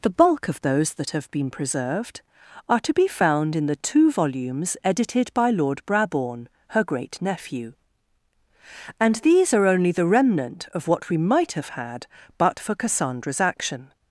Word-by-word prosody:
The - - +1
bulk 335 - +4
of 165 -6 -4
those 145 +2 0
that 150 - -6
have 150 -4 -6
been 140 -3 -4
preserved 140 - -4 0.5
are 240 - +3
to 315 +8 -2
be 370 +2 +4
found 155 - +1
in 155 -2 -1
the 150 - -1
two 305 - +4
volumes 140 - -2
edited 235 +6 0
by 240 0 +3
Lord 145 - -1
Brabourne, 135 - -1 0.2
her 220 - +2
great 145 -4 -7
nephew. 145 -11 -6 1.3
And 225 0 +4
these 335 +7 +4
are 200 -4 +5
only 180 -1 +4
the 175 -1 0
remnant 200 - +2
of 180 -4 -7
what 170 +1 0
we 170 - 0
might 275 - +2
have 150 -4 -7
had 120 -1 -10 0.3
but - - +2
for 215 - -4
Cassandra's 140 - -2
action. 140 -7 -2
170 Hz, 165 wpm, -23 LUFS, 140-225 Hz, 1.3 s, are